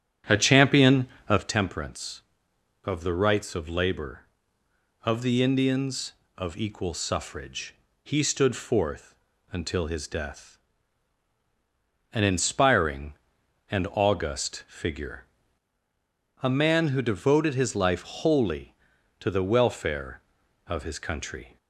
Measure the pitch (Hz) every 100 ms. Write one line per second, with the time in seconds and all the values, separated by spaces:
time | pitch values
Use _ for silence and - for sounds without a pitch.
0 | _ _ - 104 - 135 139 147 131 135
1 | 127 - - 101 - 110 95 - 69 -
2 | - - _ _ _ _ _ _ - 90
3 | 87 87 104 104 - 90 78 85 92 92
4 | 71 - _ _ _ _ _ _ _ _
5 | - 113 127 123 127 135 131 131 135 131
6 | - _ _ - 90 95 107 - 92 -
7 | - 85 - 78 69 - - _ _ _
8 | - 147 143 - 135 113 - 113 78 69
9 | - _ _ _ _ 92 85 92 78 80
10 | - 82 73 - - _ _ _ _ _
11 | _ _ _ _ _ _ _ _ _ _
12 | _ 117 101 90 - - 135 113 80 69
13 | 73 - _ _ _ _ _ 101 95 107
14 | 101 95 80 69 - - - - 87 71
15 | 69 - _ _ _ _ _ _ _ _
16 | _ _ _ _ 131 135 156 165 160 135
17 | 117 98 135 151 156 127 123 104 92 90
18 | - - 160 147 104 73 67 _ _ _
19 | _ _ 110 95 92 120 117 - 87 73
20 | 67 - _ _ _ _ - 85 80 73
21 | - 76 - 67 - _